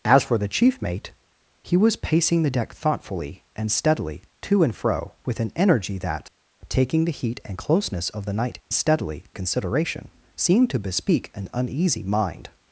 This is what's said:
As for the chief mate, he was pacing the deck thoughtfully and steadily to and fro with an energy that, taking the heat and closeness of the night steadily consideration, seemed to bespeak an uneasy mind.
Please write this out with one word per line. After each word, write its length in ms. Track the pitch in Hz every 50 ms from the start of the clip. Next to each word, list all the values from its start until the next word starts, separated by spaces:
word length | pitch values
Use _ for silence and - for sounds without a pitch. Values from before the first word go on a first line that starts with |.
| _
As 200 | 110 123 139 -
for 140 | - 123
the 100 | 104 104
chief 340 | 101 - - 233 254 254 -
mate, 300 | 107 90 90 95 - - - _ _ _ _ _ _ _ _ _ _
he 140 | - 175
was 180 | 180 208 226 180
pacing 460 | - - - 156 165 160 - 170 165
the 100 | 160 147
deck 220 | 120 127 113 - -
thoughtfully 720 | - - 156 147 - - - 98 87 76 71 90 - _ _ _
and 160 | - 110 110
steadily 520 | - - - 156 156 135 92 78 76 - - _ _ _
to 220 | - - 202 202 170
and 120 | 123 104
fro 380 | - - 117 90 78 78 - _ _ _
with 140 | - - -
an 120 | 117 110 -
energy 420 | - 190 208 156 110 92 - 98 92
that, 280 | 90 87 78 78 - - _ _ _ _ _ _ - -
taking 360 | - - 131 127 - 160 165
the 60 | 170
heat 280 | 151 - - 113 113 - _
and 120 | - 98
closeness 520 | - - - 156 202 202 - 101 87 85 -
of 160 | - 104 98
the 80 | 101 98
night 260 | 110 120 123 - - _ _ -
steadily 520 | - - 156 156 151 107 78 78 76 - _
consideration, 800 | _ - 95 - - 127 98 87 101 147 165 - - - - - _ _ _ _ _
seemed 360 | - - - 180 233 254 247
to 80 | - 113
bespeak 520 | 95 95 90 - - - 180 123 - - -
an 140 | 104 98 -
uneasy 500 | - 123 127 - 127 147 180 175 131 107
mind. 460 | 95 95 104 107 104 87 - - - - _ _ _ _